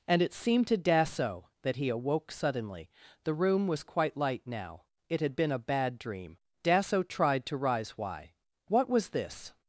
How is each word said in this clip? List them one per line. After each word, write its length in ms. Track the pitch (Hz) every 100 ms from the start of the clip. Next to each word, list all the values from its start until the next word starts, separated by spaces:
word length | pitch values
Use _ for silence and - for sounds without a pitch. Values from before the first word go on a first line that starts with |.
| -
and 140 | 175
it 120 | 175
seemed 340 | - 240 233 233
to 100 | 220
Dasso 720 | 170 160 160 - 120 90 - _
that 140 | 135 127
he 140 | 139
awoke 420 | 117 131 151 -
suddenly. 580 | - 151 131 110 90 78 _ - _
The 100 | -
room 340 | 156 185 190 196
was 160 | 156
quite 340 | - 175 156 139
light 240 | 139 127 123
now. 400 | 117 90 80 _ _ _
It 100 | 165
had 160 | 151 131
been 160 | 156
a 60 | 131
bad 400 | 117 139 131 123
dream. 400 | 117 95 87 87 _ _
Dasso 400 | 170 180 196 196
tried 420 | 180 - 156 135 -
to 100 | 143
rise 340 | 135 120 110
why, 420 | - 101 80 76 _ _ _ _
what 220 | 220 262
was 200 | 240 -
this? 440 | - 87 - - _